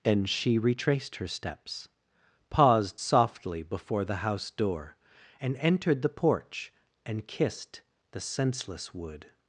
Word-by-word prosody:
And 100 Hz, -3 st, +3 dB
she 110 Hz, +5 st, +2 dB
retraced 135 Hz, +4 st, +1 dB
her 95 Hz, -, -6 dB
steps; -, -, -8 dB, 0.6 s
paused 115 Hz, -10 st, +6 dB
softly 95 Hz, -8 st, +2 dB
before 100 Hz, +5 st, -3 dB
the 105 Hz, -1 st, -3 dB
house 105 Hz, 0 st, -3 dB
door, 90 Hz, -8 st, -3 dB, 0.4 s
and 135 Hz, 0 st, -2 dB
entered 165 Hz, -1 st, +2 dB
the 150 Hz, -, +3 dB
porch -, -, -1 dB, 0.3 s
and 110 Hz, -1 st, -6 dB
kissed -, -, -3 dB, 0.3 s
the -, -, -10 dB
senseless 130 Hz, -9 st, -3 dB
wood. 80 Hz, -4 st, -11 dB
110 Hz, 125 wpm, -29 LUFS, 95-130 Hz, 0.6 s, paused